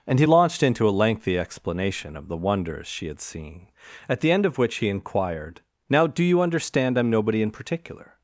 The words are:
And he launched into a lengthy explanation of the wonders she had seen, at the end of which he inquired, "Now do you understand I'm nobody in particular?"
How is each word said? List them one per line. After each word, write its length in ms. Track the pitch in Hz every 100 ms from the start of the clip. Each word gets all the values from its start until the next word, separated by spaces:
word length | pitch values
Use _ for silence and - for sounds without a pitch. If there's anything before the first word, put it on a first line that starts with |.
| -
And 120 | 127
he 60 |
launched 400 | 156 165 175 -
into 240 | 135 117 110
a 40 |
lengthy 460 | 98 110 110 - 90
explanation 760 | 85 - - 87 98 - 78 76
of 120 | -
the 100 | 82
wonders 500 | 92 101 82 78 -
she 200 | - 82
had 120 | 71
seen, 480 | - 82 78 85 - _ - - -
at 140 | 127
the 100 | 156
end 140 | 185 196
of 120 | 131
which 200 | 120 -
he 120 | 107
inquired, 720 | 98 - 104 92 82 76 - _ _ _
"Now 180 | 139 165
do 160 | -
you 180 | 175 175
understand 560 | 175 160 - 143 127 123
I'm 120 | 120
nobody 320 | 110 107 110
in 100 | 107
particular?" 640 | - - 165 - - - _